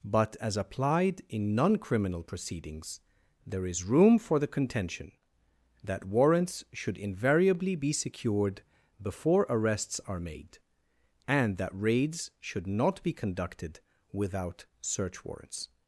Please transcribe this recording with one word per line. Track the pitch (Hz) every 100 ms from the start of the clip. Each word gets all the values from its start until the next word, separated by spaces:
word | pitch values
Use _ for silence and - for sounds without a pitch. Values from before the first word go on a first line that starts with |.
But | 104 110 107 -
as | 113 101
applied | 95 - 139 165 190 185 -
in | 110 104
non | 107 165 151
criminal | - 117 98 87
proceedings | - 92 - 87 80 78 - - _ _ _ _
there | - 98
is | 92 87
room | 90 135 208 233
for | - 151
the | 143
contention | - 131 120 87 - - _ _ _ _ _ _ _
that | - 95
warrants | 95 107 143 170 180 - -
should | - - 90
invariably | 101 95 127 156 190 180 185
be | 180 139
secured | 147 127 - 117 104 101 95 _ _ _ _
before | 95 - 156 185 -
arrests | 117 110 107 - - -
are | 92
made | 87 76 76 - _ _ _ _ _ _ -
and | 143 113 92
that | 92
raids | 95 107 120 151 170 - _
should | - - 90
not | 101 156 185
be | 180
conducted | - 104 90 87 - 82 80 _ _ _
without | 101 98 92 90 - - _
search | - - 92 -
warrants. | - - - - - _